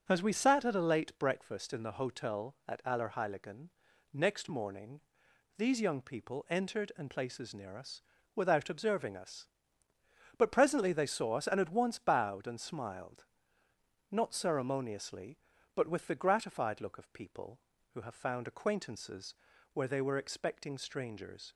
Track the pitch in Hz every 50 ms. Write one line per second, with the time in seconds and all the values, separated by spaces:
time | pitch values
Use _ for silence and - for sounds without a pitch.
0 | _ - 190 170 180 214 180 - - 262 277 285 233 240 208 190 165 165 156 160
1 | 156 - - _ 147 135 127 - - - 113 95 - - - 113 113 110 107 135
2 | 135 123 - - - 120 104 101 107 131 - _ _ - 117 - - 131 127 120
3 | 117 107 - 127 110 104 98 92 - 107 98 117 151 175 _ _ _ _ _ _
4 | _ _ - 139 160 208 202 - - - 170 123 104 101 98 98 104 110 135 151
5 | _ _ _ _ _ _ _ _ _ _ _ - 214 254 269 226 220 185 151 135
6 | - - 135 110 - - 123 143 - - 165 185 190 185 - 220 208 202 - -
7 | 151 131 - 143 131 127 - - 127 107 - 101 98 92 95 113 135 - - -
8 | _ _ _ _ _ _ _ 220 185 185 165 147 - - 175 151 - 220 208 175
9 | 143 110 98 92 92 - - - - _ _ _ _ _ _ _ _ _ _ _
10 | _ _ _ _ - - - _ 226 220 - 233 277 277 - 277 196 185 170 151
11 | 147 127 - - 143 113 110 139 - - 196 196 185 160 175 233 247 240 220 -
12 | _ - 156 127 110 101 101 95 107 123 117 113 - - 175 151 123 104 92 92
13 | 87 90 - - - _ _ _ _ _ _ _ _ _ _ _ _ _ _ _
14 | _ _ 196 214 226 - - - - 180 156 139 123 127 135 135 127 117 104 98
15 | - - - 92 92 113 151 _ _ _ _ _ _ _ _ - 160 156 170 170
16 | - - 165 131 - 185 196 226 - - - - 127 110 107 - 107 98 - -
17 | - _ _ - 107 87 _ - 95 95 113 _ _ _ _ _ _ _ _ 123
18 | 98 117 - - - 135 123 123 120 - _ - - 214 208 190 - - 110 -
19 | - - 101 95 95 - - _ _ _ _ - _ _ _ 151 135 123 139 135
20 | 135 139 139 139 135 - - - - 165 - _ - 151 139 135 - - - 143
21 | 127 117 107 92 95 92 95 107 - - _